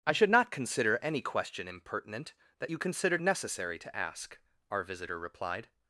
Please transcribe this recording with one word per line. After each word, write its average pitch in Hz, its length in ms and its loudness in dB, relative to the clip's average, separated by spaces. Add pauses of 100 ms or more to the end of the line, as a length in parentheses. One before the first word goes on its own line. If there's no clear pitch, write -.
"I 156 80 4
should 202 160 6
not 233 220 6
consider 117 460 2
any 147 240 -2
question - 460 -2
impertinent 104 680 -8 (260)
that 139 120 -4
you 165 80 -4
considered 175 440 0
necessary 101 600 -2
to - 160 -12
ask," - 440 -6 (300)
our 98 140 -2
visitor 87 340 -6
replied. 87 520 -6 (200)